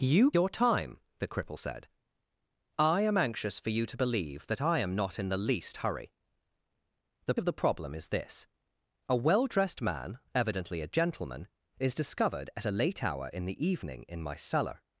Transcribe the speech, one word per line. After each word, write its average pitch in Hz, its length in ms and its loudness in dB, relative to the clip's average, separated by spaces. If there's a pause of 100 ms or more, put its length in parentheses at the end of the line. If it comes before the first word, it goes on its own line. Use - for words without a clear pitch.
"You 180 320 6
your 175 140 4
time," 175 520 0 (180)
the 98 80 -2
cripple - 320 -4
said. 58 320 -6 (880)
"I 160 220 4
am 214 160 4
anxious 120 420 0
for - 120 -2
you 113 160 2
to - 100 -10
believe 101 520 0
that 110 120 0
I 151 200 2
am 92 140 0
not 95 240 0
in 95 120 -2
the 95 80 2
least 104 400 -2
hurry. 76 340 -4 (1120)
The 127 140 0
of 185 80 -2
the 170 140 -2
problem 82 360 0
is 80 140 -8
this: - 360 -4 (600)
a 131 80 4
well 175 320 2
dressed - 340 0
man, 85 380 -4 (160)
evidently 92 460 0
a 78 140 -6
gentleman, 87 520 -2 (320)
is 131 160 0
discovered 101 600 -2
at 107 80 -4
a 101 120 0
late 135 280 0
hour 69 240 -2
in 90 160 -4
the 92 100 -4 (100)
evening 73 440 -4
in 85 120 -6
my 73 140 -4
cellar. - 460 -2 (180)